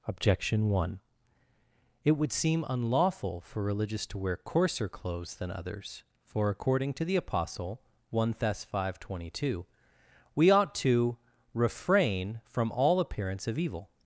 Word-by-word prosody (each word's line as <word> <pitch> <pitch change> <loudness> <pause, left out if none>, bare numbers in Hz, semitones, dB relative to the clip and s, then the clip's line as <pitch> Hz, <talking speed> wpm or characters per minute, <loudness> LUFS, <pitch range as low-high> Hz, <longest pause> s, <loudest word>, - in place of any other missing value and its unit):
Objection 110 -1 +2
one: 95 -1 0 1.0
It 150 - +6
would 150 0 0
seem 160 0 +2
unlawful 130 - +1
for 85 +6 -7
religious 105 +1 -2
to - - -9
wear 95 -2 -2
coarser 160 - 0
clothes 85 -2 -7
than 90 - -6
others. 90 +4 -9 0.2
For 105 -1 0
according 130 +7 0
to 165 +5 -3
the 190 +2 +2
Apostle 90 - -3 0.3
(one 115 0 +1
Thess. 110 -3 -2
Five 95 -1 -3
twenty 85 - -8
two) 125 - -2 0.7
we 160 +5 +7
ought 200 0 +6
to 120 -2 +3 0.4
"refrain 115 - +2
from 115 -2 0
all 145 +9 +4
appearance 95 - -3
of 115 +6 -2
evil." 165 - -4
115 Hz, 140 wpm, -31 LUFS, 95-145 Hz, 1.0 s, we